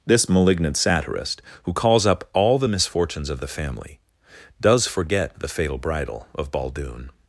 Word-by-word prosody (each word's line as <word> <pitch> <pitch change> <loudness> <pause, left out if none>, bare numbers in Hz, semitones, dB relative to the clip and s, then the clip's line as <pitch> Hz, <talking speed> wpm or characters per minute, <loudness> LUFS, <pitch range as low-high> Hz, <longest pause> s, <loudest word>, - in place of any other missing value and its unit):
This 115 +1 +5
malignant 90 -5 +3
satirist, - - 0 0.2
who 90 - -4
calls 115 +1 +4
up 95 -3 +1
all 105 +8 +4
the 135 -1 0
misfortunes 85 - -1
of 70 -4 -6
the - - -8
family, 70 -5 -9 0.6
does 120 -3 +5
forget 95 +2 -2
the - - -6
fatal 65 -3 -3
bridal 65 - -6
of 70 - -7
Baldoon. 65 -1 -7
90 Hz, 155 wpm, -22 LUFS, 70-100 Hz, 0.6 s, This